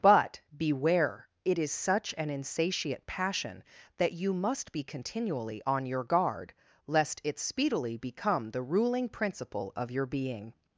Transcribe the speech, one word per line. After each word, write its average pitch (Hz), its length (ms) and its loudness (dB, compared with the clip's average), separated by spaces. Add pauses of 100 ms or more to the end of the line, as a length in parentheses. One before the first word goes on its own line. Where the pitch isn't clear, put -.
But, 185 400 6 (140)
beware! 147 720 2 (180)
it 185 140 4
is 151 120 0
such - 460 0
an 151 140 -2
insatiate 147 760 -2
passion 120 560 -6 (340)
that 175 160 2
you 185 200 -2
must 196 380 -2
be 147 120 -4
continually 131 800 -6
on 135 220 0
your 127 160 -2
guard 127 500 0 (360)
lest 151 340 2
it 147 160 -2
speedily 156 600 -2
become 127 520 -2
the 127 120 -4
ruling 233 460 0
principle 113 680 -6
of 120 140 -4
your 131 160 -2
being. 127 480 -4 (240)